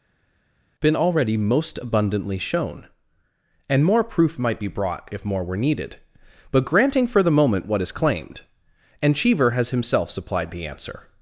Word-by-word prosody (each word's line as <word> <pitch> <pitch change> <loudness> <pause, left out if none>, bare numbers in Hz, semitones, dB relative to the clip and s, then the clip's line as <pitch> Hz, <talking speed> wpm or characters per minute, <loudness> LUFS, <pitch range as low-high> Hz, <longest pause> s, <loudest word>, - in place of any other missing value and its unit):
been 155 +1 +3
already 155 -10 +1
most 120 +9 0
abundantly 105 -4 -1
shown, 90 - -4 0.8
and 140 +1 +3
more 220 +6 +4
proof 165 -7 0
might 120 -3 -2
be 100 - -4
brought 90 - -5
if - - -9
more 95 -2 -2
were 90 +2 -5
needed. 145 +7 -2 0.5
But 130 0 +3
granting 255 - +3
for 205 -5 +4
the 170 -3 +2
moment 135 - +3
what 105 -2 -1
is 90 - -1
claimed, - - -2 0.6
and 145 0 +3
Cheever 150 - +3
has 120 -1 0
himself 120 -2 +1
supplied 80 - -3
the 85 -2 -8
answer. 70 -3 -8
125 Hz, 160 wpm, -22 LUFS, 105-160 Hz, 0.8 s, more